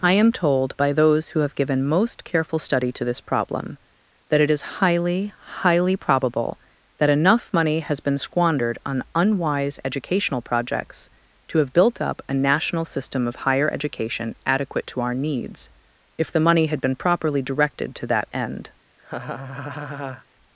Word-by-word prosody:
I 180 0 +6
am 215 +4 +6
told 135 - +1
by 140 0 +2
those 155 +1 +4
who 155 - 0
have 145 -1 -1
given 135 -1 0
most 180 +11 0
careful 160 -1 -1
study 130 -5 0
to - - -5
this 120 0 -2
problem - - -3 0.5
that 150 0 +5
it 150 - +4
is 150 -2 -1
highly 180 +2 +2 0.3
highly 180 +1 +4
probable 130 -8 0 0.4
that 150 -1 +4
enough 185 +12 +4
money 160 -2 +2
has 150 -2 -3
been 140 -1 0
squandered 140 -5 +1
on 135 -2 -2
unwise 165 -7 +1
educational 140 +2 -1
projects 120 0 -3 0.4
to 160 - +1
have 140 -4 +1
built 210 +8 +4
up - - -3
a - - -3
national 140 +5 +2
system 130 -4 -3
of 120 - -5
higher 135 +3 +2
education 115 -5 -4
adequate 135 0 0
to 125 - -5
our 125 0 -1
needs 135 -1 -4 0.5
if 160 - -2
the 160 - +2
money 165 0 +5
had 155 -2 -2
been 130 0 0
properly 155 -3 0
directed 140 +3 -1
to - - -7
that - - 0
end. - - -5
150 Hz, 160 wpm, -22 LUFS, 135-170 Hz, 0.5 s, I